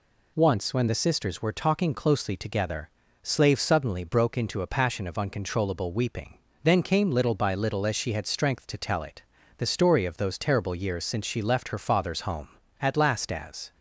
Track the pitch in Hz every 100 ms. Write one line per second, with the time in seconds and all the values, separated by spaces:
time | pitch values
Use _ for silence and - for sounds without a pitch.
0 | _ _ _ - 160 107 - 131 117 113
1 | 170 156 104 - 110 - 156 156 175 123
2 | 156 143 - 95 107 107 90 78 76 _
3 | _ _ - - 147 135 - 156 135 90
4 | 87 123 117 - 113 107 90 - 127 -
5 | 90 95 101 107 95 117 101 87 90 95
6 | 123 - 73 - _ _ 156 180 - 196
7 | 202 127 120 107 101 95 110 101 104 104
8 | - 107 - - 143 123 - - - 90
9 | 73 - _ _ _ _ 120 - 175 151
10 | 90 - 101 - - 131 92 87 95 87
11 | - 113 - 117 104 127 - 107 - 107
12 | 85 82 - 80 80 - _ _ 135 151
13 | 151 117 - 82 78 - - _